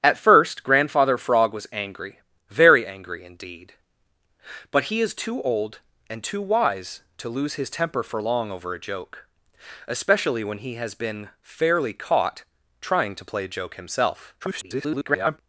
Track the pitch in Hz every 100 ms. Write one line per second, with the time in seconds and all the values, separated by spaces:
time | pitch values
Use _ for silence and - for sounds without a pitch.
0 | 143 - 220 175 - - - 135 147 147
1 | 135 123 - 120 113 107 - 107 101 95
2 | 95 - _ _ _ 104 165 139 90 98
3 | 90 85 90 87 92 85 90 _ _ _
4 | _ _ _ _ - - - 139 135 220
5 | 226 - - 254 131 113 107 - _ _
6 | _ 113 - 202 196 226 175 95 90 -
7 | _ - 120 127 147 - 135 - 165 127
8 | 110 113 107 120 110 92 87 90 - 98
9 | - - - _ _ _ - - - 127
10 | - 202 160 117 104 104 127 117 117 -
11 | 113 107 104 _ - - 165 170 127 -
12 | - 151 87 - - _ _ _ - 180
13 | 107 95 98 104 95 95 90 - 90 -
14 | 120 - - _ 190 - - 127 147 139
15 | - 143 156 147